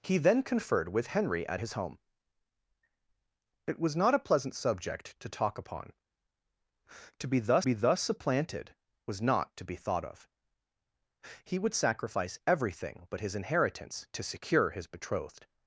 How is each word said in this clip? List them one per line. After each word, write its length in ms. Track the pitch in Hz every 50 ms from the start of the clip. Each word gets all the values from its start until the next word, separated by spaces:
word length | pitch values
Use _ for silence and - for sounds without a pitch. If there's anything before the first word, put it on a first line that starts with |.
| -
He 140 | - 185
then 240 | 175 139 175 226 262
conferred 480 | 262 - 247 220 - - - 92 80 85
with 180 | 92 113 123
Henry 400 | - - 196 214 135 87 85 -
at 140 | - 87 92
his 140 | 113 110
home. 260 | - 113 95 78 - - _ _ _ _ _ _ _ _ _ _ _ _ _ _ _ _ _ _ _ _ _ _ _ _ _ _ _ _ _ _ _ _ _
It 140 | - - -
was 160 | 170 160 147
not 180 | 165 190 233 277
a 40 | 277
pleasant 360 | - - 170 143 131 135 -
subject 640 | - - 127 110 92 - - - - - - - _
to 100 | - 107
talk 300 | - - 117 104 - -
upon. 340 | - - - - - - _ _ _ _ _ _ _ _ _ _ _ _ _ _ _ _ _ _ _ _ - - - - _ _
To 80 | -
be 140 | 127 131 127
thus 260 | 107 104 123 170
be 140 | 185 131 120
thus 260 | 104 107 123 175 -
supplanted, 760 | - - 208 - - 147 127 135 160 - - 76 - - - _ _ _ _ _ _
was 160 | - 104 95
not 340 | 110 127 127 98 71 - _
to 80 | - 95
be 120 | 90 90
thought 280 | - - 107 92 87 82
of. 220 | - - - - _ _ _ _ _ _ _ _ _ _ _ _ _ _ _ _ _ _ _ - - - - _
He 140 | - 185 190
would 160 | 185 220 -
sacrifice 640 | - - 120 113 - - 110 - 104 90 92 - - _
everything 600 | - 180 156 127 101 87 - - 73 - - 90 -
but 100 | - 90
his 140 | 107 98 92
inheritance 720 | 104 98 - 151 175 143 95 - - - - - - - _
to 100 | - -
secure 480 | - - - - - - 165 151 104 85
his 160 | 90 98 82
betrothed. 600 | - - 87 - - 107 90 73 76 - - - _ _ _ _